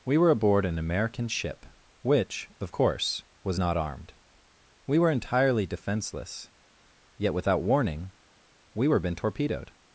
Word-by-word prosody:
We 135 Hz, +4 st, +3 dB
were 170 Hz, 0 st, +7 dB
aboard 100 Hz, -6 st, +4 dB
an 85 Hz, -3 st, -2 dB
American 110 Hz, +9 st, -2 dB
ship 115 Hz, -, -4 dB, 0.4 s
which, -, -, +1 dB
of -, -, -7 dB
course, -, -, +1 dB, 0.2 s
was 95 Hz, -2 st, -2 dB
not 90 Hz, -2 st, +1 dB
armed. 75 Hz, -5 st, -5 dB, 0.7 s
We 150 Hz, +4 st, +3 dB
were 170 Hz, -1 st, +5 dB
entirely 125 Hz, -5 st, +2 dB
defenseless; 100 Hz, +2 st, -6 dB, 0.7 s
yet -, -, 0 dB
without -, -, +1 dB
warning, 85 Hz, +5 st, +1 dB, 0.6 s
we 120 Hz, +6 st, +1 dB
were 155 Hz, -, +4 dB
been 90 Hz, -2 st, -3 dB
torpedoed. 125 Hz, -, -3 dB
105 Hz, 140 wpm, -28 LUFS, 90-130 Hz, 0.7 s, were